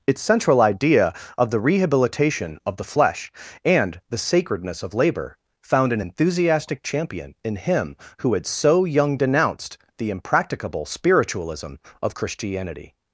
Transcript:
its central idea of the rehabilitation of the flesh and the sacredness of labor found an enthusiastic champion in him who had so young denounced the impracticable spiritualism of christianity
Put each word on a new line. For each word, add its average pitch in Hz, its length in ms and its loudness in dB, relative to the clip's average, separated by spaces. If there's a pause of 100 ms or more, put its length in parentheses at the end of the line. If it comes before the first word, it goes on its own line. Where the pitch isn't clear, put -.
its 139 140 0
central 170 400 4
idea 107 520 4 (240)
of 120 140 2
the 113 80 0
rehabilitation 139 1040 0
of 98 120 -4
the 101 60 -8
flesh - 480 0 (320)
and 107 460 0
the 117 80 -4
sacredness 95 680 -2
of 95 100 -10
labor 110 440 -2 (240)
found 131 320 2
an 107 80 0
enthusiastic 160 840 0
champion 90 600 -6
in 107 140 -4
him 104 380 -2 (260)
who 120 120 2
had 87 120 -2
so 175 400 2
young 147 320 0
denounced 135 600 -2 (200)
the 110 120 -4
impracticable 95 760 -2
spiritualism 87 880 -2 (280)
of 110 140 -2
christianity 95 800 -8 (180)